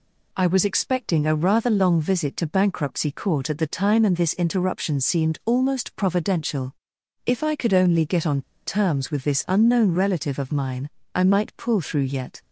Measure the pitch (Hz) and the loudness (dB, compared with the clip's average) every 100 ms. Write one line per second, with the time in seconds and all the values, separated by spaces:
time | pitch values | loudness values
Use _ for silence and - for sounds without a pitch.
0 | _ _ _ - 185 185 196 - - 262 | _ _ _ 0 2 2 0 -2 -2 -4
1 | - 160 151 156 175 220 233 208 185 170 | 0 0 2 2 2 2 2 2 2 2
2 | 156 190 143 - 156 190 202 - 143 - | 0 -2 -2 -4 -2 0 0 0 -6 -4
3 | 147 - 202 147 131 151 156 - 202 220 | -6 -4 -2 -2 -2 -4 -4 -2 0 2
4 | 220 170 170 - 170 190 180 - - 143 | 2 2 -2 0 -2 0 -2 -4 -4 -2
5 | - 170 160 160 - 247 262 269 - - | 0 0 0 -2 -2 0 0 -2 -8 -4
6 | 196 175 165 175 - 139 131 _ _ _ | -2 0 0 -2 -2 -4 -6 _ _ _
7 | _ _ - 247 302 302 226 185 180 165 | _ _ -4 -2 -2 -2 2 4 4 2
8 | 156 175 160 139 - _ - 208 196 143 | 2 0 0 -2 -4 _ -6 -2 0 0
9 | 131 143 147 139 - 190 226 240 208 170 | -2 -2 -2 -2 0 2 4 4 2 2
10 | 196 175 147 135 135 143 135 127 143 - | 0 0 -2 -4 -2 -2 -2 -4 -8 -12
11 | - 180 185 196 214 - - 220 - 147 | -8 0 4 4 0 -6 -2 0 0 -2
12 | 135 135 127 - _ | 0 -2 -6 -12 _